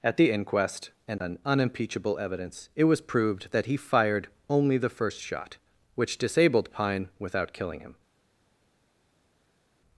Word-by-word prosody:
At 115 - +1
the 165 - +8
inquest, 100 -3 -1 0.2
and 105 -3 -5
on 90 -1 -6
unimpeachable 125 -6 0
evidence, 95 -3 -7
it 155 - +5
was 160 -1 +5
proved 110 -9 -1
that 110 -1 +1
he 140 +2 0
fired 110 -8 +2 0.2
only 140 -2 +4
the 125 -1 0
first - - -4
shot, - - -8 0.4
which - - -1
disabled 165 0 +4
Pine 100 -2 -2
without 100 -3 -3
killing - - -7
him. - - -18
110 Hz, 140 wpm, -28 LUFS, 100-140 Hz, 0.4 s, the